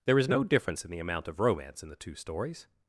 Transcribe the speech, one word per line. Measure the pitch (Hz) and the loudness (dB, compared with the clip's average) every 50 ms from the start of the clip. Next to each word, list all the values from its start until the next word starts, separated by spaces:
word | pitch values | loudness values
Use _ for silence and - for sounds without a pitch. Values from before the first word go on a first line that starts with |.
| _ | _
There | - 131 | 6 4
is | 139 131 | 4 6
no | 135 127 135 262 | 4 2 2 4
difference | 196 143 123 - - 82 - - | 4 2 2 2 0 -6 -6 -8
in | 85 | -8
the | 87 85 | -8 -6
amount | 82 87 85 82 - | -4 -2 -4 -4 -4
of | - 82 87 | -6 -2 2
romance | 107 120 98 76 69 71 71 - - | 4 4 4 2 -4 -12 -14 -14 -14
in | - | -14
the | - | -14
two | _ - - 73 | _ -14 -14 -12
stories. | - - - 80 82 117 156 165 - - _ _ _ _ | -12 -10 -8 -6 -6 -6 -6 -8 -12 -18 _ _ _ _